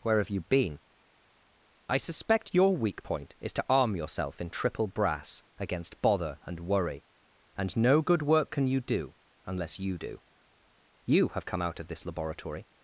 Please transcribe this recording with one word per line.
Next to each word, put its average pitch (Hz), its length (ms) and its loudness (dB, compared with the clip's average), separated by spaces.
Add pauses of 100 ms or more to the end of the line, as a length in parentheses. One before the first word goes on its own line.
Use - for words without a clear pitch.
Where 110 160 2
have 104 120 0
you 98 120 0
been? 92 380 0 (1080)
I 127 100 0
suspect - 560 0
your 190 220 6
weak 113 300 -2
point 73 380 -6
is - 120 -4
to - 160 -2
arm 127 260 4
yourself 76 460 -4
in 87 100 -6
triple - 380 -2
brass 85 560 -2 (140)
against 90 440 -6
bother 87 440 2
and 85 160 -8
worry, 85 440 0 (520)
and 95 200 -2
no 131 260 6
good 165 200 2
work 151 280 2
can 139 160 0
you 131 140 2
do 90 340 -4 (320)
unless 90 320 -4
you 95 180 -2
do. 58 260 -10 (840)
You 165 240 4
have - 160 -6
come 90 160 -4
out 85 180 -4
of 82 80 -8
this - 180 -8
laboratory." 82 600 -6 (160)